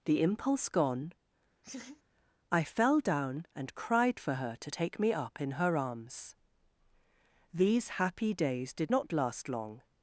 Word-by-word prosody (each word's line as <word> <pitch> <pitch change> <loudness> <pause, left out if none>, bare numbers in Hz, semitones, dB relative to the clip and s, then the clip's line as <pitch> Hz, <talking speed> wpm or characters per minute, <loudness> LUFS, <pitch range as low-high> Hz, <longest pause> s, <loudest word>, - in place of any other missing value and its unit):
The 155 0 +3
impulse 255 +10 +1
gone, 145 -1 0 1.4
I 170 -2 +4
fell 255 - +4
down 145 - -1
and 135 -2 -9
cried 240 +1 +3
for 140 -3 -3
her 120 -3 -5
to 145 - -9
take 165 +6 -3
me 215 +2 +4
up 215 - -4
in 135 -1 -3
her 175 +2 +2
arms. 125 -4 -5 1.2
These 205 +7 +2
happy 195 +4 0
days 130 -6 -2
did 165 +9 -2
not 260 -4 +2
last 135 -2 -1
long. 110 -1 -6
160 Hz, 145 wpm, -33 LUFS, 130-215 Hz, 1.4 s, I